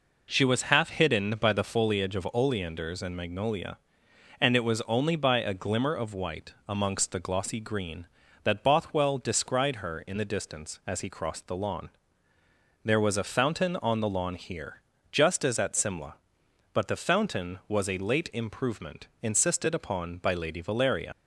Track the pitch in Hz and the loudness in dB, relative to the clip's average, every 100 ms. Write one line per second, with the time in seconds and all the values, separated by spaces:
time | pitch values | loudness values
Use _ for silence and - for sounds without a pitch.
0 | _ _ - - 135 123 - 143 165 - | _ _ -4 2 4 4 4 4 4 4
1 | 156 113 101 110 113 101 98 117 110 101 | 4 6 2 2 4 4 2 2 2 2
2 | 95 101 87 120 139 113 87 80 80 87 | 0 -2 -2 0 0 0 -4 -4 -6 -6
3 | 92 90 87 90 110 104 - - _ _ | -6 -6 -6 -4 -4 -4 -6 -12 _ _
4 | _ _ - - 127 123 117 113 - 117 | _ _ -20 0 4 4 4 0 2 2
5 | 151 165 139 123 - 92 101 110 135 110 | 2 2 2 2 0 -4 0 0 0 -2
6 | 113 98 90 80 - - - 101 98 98 | -4 -4 -6 -6 -14 -16 -6 0 0 0
7 | - 95 87 92 - 113 107 104 87 85 | -2 -4 -2 -2 -2 -8 -6 -6 -6 -10
8 | 85 _ _ - 107 104 135 156 - 151 | -14 _ _ -2 0 4 6 4 4 0
9 | 143 135 120 - - 127 139 120 92 80 | 2 0 0 0 0 0 0 -2 -8 -8
10 | - 101 104 101 - 78 78 - - 92 | -6 -4 -2 -2 -4 -12 -12 -12 -6 -6
11 | 98 - 80 - - 92 101 82 80 _ | -6 -4 -6 -6 -8 -4 -4 -6 -10 _
12 | _ _ _ _ _ _ _ _ 110 110 | _ _ _ _ _ _ _ _ 2 4
13 | 107 98 - - 135 160 180 175 113 113 | 4 2 0 2 2 2 -2 0 0 2
14 | 107 95 90 90 - 87 73 - _ _ | 0 0 -2 -6 -10 -10 -10 -14 _ _
15 | _ - 156 - 143 113 98 - 107 90 | _ 4 4 4 0 0 0 0 -2 -4
16 | 71 - _ _ _ _ _ 113 104 101 | -8 -14 _ _ _ _ _ -2 0 -2
17 | - 180 220 101 90 90 _ 107 98 92 | 2 2 2 -2 -6 -10 _ 0 2 -2
18 | 98 143 - 117 113 - 127 107 78 - | 0 0 -2 -6 -6 -4 -4 -4 -10 -12
19 | - _ 113 104 175 - 170 156 - 95 | -20 _ -2 2 0 0 -2 -2 -4 -4
20 | 85 87 98 90 80 82 85 113 131 95 | -4 -2 0 0 -2 -6 -4 0 2 0
21 | 78 - | -4 -12